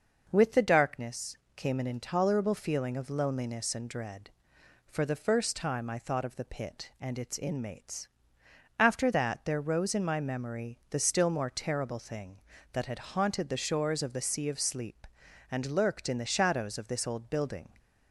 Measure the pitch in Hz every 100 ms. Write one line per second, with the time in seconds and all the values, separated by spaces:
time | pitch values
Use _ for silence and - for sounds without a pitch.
0 | _ _ _ 190 220 254 202 160 143 -
1 | 117 - - - _ - 139 131 127 123
2 | - 180 190 208 202 214 - 147 127 127
3 | 131 143 139 131 120 117 - 113 117 120
4 | 110 98 104 _ _ _ - _ _ -
5 | 143 147 - 226 220 - 160 123 117 117
6 | - 127 127 - 120 - 104 - - _
7 | 131 123 120 - 143 139 110 87 - -
8 | - _ _ _ - - _ - 226 -
9 | 254 175 120 - - 151 147 160 196 202
10 | 180 156 139 127 120 117 117 120 _ 147
11 | - - 170 160 127 - - 143 127 120
12 | - 110 92 98 - - - 127 123 117
13 | - 185 202 196 147 131 - 156 151 151
14 | 139 127 - - 147 139 - 131 117 -
15 | - _ - - - 131 135 156 214 -
16 | - 123 120 - 185 143 104 104 107 123
17 | 123 117 117 151 143 95 - - _ _
18 | _